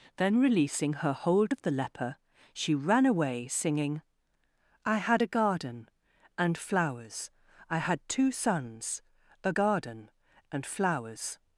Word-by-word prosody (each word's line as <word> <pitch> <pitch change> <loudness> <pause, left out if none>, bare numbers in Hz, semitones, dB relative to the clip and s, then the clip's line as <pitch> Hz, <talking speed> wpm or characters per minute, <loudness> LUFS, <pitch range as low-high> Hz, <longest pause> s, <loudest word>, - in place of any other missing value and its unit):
Then 195 +5 +4
releasing 155 - +3
her 145 -1 -1
hold 190 - +3
of 275 - -2
the 175 - 0
leper, 135 -1 -4 0.4
she 155 - 0
ran 210 - +4
away 135 - +1
singing, 150 0 -1 0.8
"I 215 0 +2
had 230 +2 +3
a 235 - +4
garden 170 - -1 0.5
and 175 -2 +2
flowers, 135 - -2 0.4
I 165 - 0
had 170 +2 0
two 265 0 +3
sons, 125 - -2 0.4
a 190 - +2
garden, 175 - 0 0.4
and 140 -1 -5
flowers!" 145 - -2
165 Hz, 130 wpm, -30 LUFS, 135-205 Hz, 0.8 s, Then